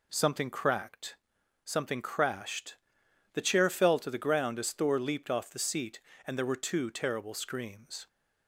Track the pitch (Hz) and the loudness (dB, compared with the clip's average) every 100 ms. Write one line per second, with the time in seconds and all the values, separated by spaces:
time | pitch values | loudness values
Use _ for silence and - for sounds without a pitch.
0 | _ - 151 143 135 - 147 117 85 - | _ 2 2 2 -4 2 2 2 -4 -14
1 | - - _ _ _ _ - 156 135 127 | -16 -16 _ _ _ _ -2 -2 -2 -6
2 | - - 143 98 101 - - - _ _ | -4 2 2 2 -6 -8 -10 -18 _ _
3 | _ _ _ - - 190 185 - 180 151 | _ _ _ -4 2 4 4 6 6 6
4 | - 123 139 151 127 117 117 - 151 139 | 0 -4 2 2 2 -2 -6 0 2 2
5 | 127 147 - 123 - - - 165 113 - | 0 -4 -2 -4 -4 -6 -4 -2 -4 -8
6 | _ - - 131 131 131 - 170 120 - | _ -14 -6 -2 -2 -2 0 0 0 -2
7 | 139 113 104 110 - 127 117 101 123 - | -2 -2 -4 -10 -6 -6 -8 -12 -16 -16
8 | - _ _ _ | -16 _ _ _